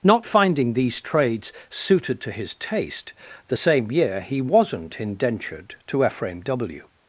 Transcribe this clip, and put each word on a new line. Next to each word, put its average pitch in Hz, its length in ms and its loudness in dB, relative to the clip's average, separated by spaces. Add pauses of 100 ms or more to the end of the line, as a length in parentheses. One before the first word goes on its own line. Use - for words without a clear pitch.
Not 226 220 6
finding 156 500 4
these 123 280 0
trades 120 520 0 (160)
suited - 540 0
to 113 100 -8
his 98 220 -8
taste, - 600 -6 (340)
the 123 100 -2
same 127 360 2
year 110 300 0
he 135 200 -4
wasn't 131 580 0
indentured 104 760 -4 (100)
to 135 180 2
Ephraim 90 360 -4
W. 104 480 -6 (200)